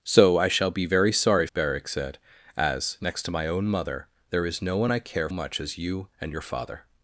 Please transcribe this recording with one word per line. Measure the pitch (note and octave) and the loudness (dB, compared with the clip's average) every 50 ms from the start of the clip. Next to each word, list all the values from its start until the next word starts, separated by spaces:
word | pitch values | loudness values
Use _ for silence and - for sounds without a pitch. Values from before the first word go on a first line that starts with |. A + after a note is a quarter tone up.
| _ | _
"So | - - A2+ G2+ F#2 F2 | 8 8 8 10 10 6
I | E2+ F2+ | 4 2
shall | F#2+ - - F#2+ F#2+ | 2 0 0 0 -2
be | F2+ F#2+ F2+ | -2 -2 -2
very | E2 F#2+ F#2 G2 G#2+ | 2 4 4 4 4
sorry," | A2 - - A#2 G#2 F2 E2 D2+ _ | 2 2 2 4 4 4 2 0 _
Beric | F2 D#2 C#2+ C#2 D2 - | -2 -2 -2 -2 -4 -6
said; | - - - C#2 C2+ - - _ _ - - _ - _ | -8 -6 -6 -6 -6 -10 -14 _ _ -20 -20 _ -10 _
"as, | - D2+ D2+ C2+ C2+ - - - _ | -2 0 0 0 -2 -6 -8 -8 _
next | F2+ F2+ - - - | -6 -6 -6 -6 -6
to | - | -4
my | F2 D#2+ D#2+ | -4 -2 -2
own | D#2+ E2+ F#2 G2+ | -2 -2 -2 0
mother, | G#2 G#2 F#2 D2+ C#2+ C2+ C2+ - _ _ _ _ _ | 0 -2 -2 -2 -4 -8 -8 -10 _ _ _ _ _
there | - F2 E2+ | -2 -2 -2
is | E2+ E2 - | -2 -4 -4
no | F#2+ F#2 F#2 | -4 -2 -2
one | G2+ A#2 A#2+ | 0 0 0
I | A#2+ A#2+ | 0 -2
care | - - - F2+ D#2+ D#2 | -4 -6 -4 -4 -4 -2
much | F#2 F2 D#2 - - - | -4 -6 -6 -6 -6 -8
as | D#2 D#2 - | -8 -8 -8
you | - E2+ F2 F#2 F#2+ F#2 - _ _ | -6 -6 -6 -6 -6 -8 -12 _ _
and | - D#2+ | -10 -8
your | D2 D#2+ | -8 -8
father. | - - - B2+ - - - - - _ _ _ | -8 -6 -8 -8 -8 -10 -12 -16 -16 _ _ _